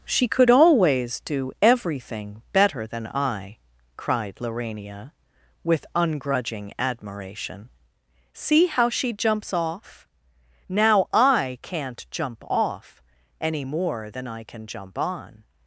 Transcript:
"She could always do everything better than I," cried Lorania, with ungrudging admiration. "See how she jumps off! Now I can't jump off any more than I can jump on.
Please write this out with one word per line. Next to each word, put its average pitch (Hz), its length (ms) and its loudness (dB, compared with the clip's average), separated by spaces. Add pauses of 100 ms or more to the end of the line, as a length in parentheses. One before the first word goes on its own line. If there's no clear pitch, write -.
"She - 220 0
could 240 220 4
always 202 680 6
do 135 320 -4 (100)
everything 127 800 0 (120)
better 190 340 2
than 113 200 -6
I," 107 520 -4 (380)
cried 113 400 -2
Lorania, 110 760 -6 (520)
with 165 220 2 (100)
ungrudging 139 840 -2
admiration. 101 920 -6 (640)
"See 311 320 2
how 240 240 0
she 233 240 -4
jumps 214 400 -2
off! 170 540 -6 (600)
Now 208 460 4
I 196 480 2
can't 139 500 -6
jump 131 360 -6
off 175 540 -4 (380)
any 156 260 -2
more 135 460 -4
than 127 200 -8
I 113 160 -8
can 110 220 -12
jump 98 320 -10
on. 113 460 -6 (220)